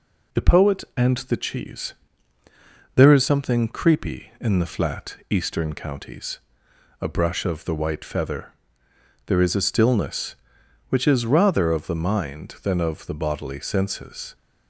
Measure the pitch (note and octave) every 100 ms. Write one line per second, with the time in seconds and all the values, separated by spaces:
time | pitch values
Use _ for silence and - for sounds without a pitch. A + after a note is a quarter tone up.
0 | _ _ _ - - F3 G3+ G3 - -
1 | B2 B2+ - A#2 - C3 - - - -
2 | _ _ _ _ _ _ - - _ -
3 | C#3 C#3+ - C#3+ - A#2+ A2+ - E3+ D#3
4 | - C2 - _ A#2 F#2+ E2+ - D#2+ C#2
5 | - - - G2 - - D#2 D2+ D#2 C#2+
6 | - A#1 - - _ _ _ _ _ _
7 | F#2 - E2+ E2+ F#2+ D#2 - D#2 D#2 D#2
8 | - F#2 D#2 C#2+ - _ _ _ _ _
9 | _ _ - F#2 F2+ G2+ - - A2+ A#2+
10 | C#2+ - - - _ _ _ _ _ B2+
11 | - C3 A2+ D3 G3+ D#3 E2 D#2+ - E2
12 | E2+ G#2+ D2 D2 - - G2+ F2+ E2+ D2+
13 | - D#2 D#2 D2 C#2 C#2 - G2 F#2+ -
14 | B1 - - - _ _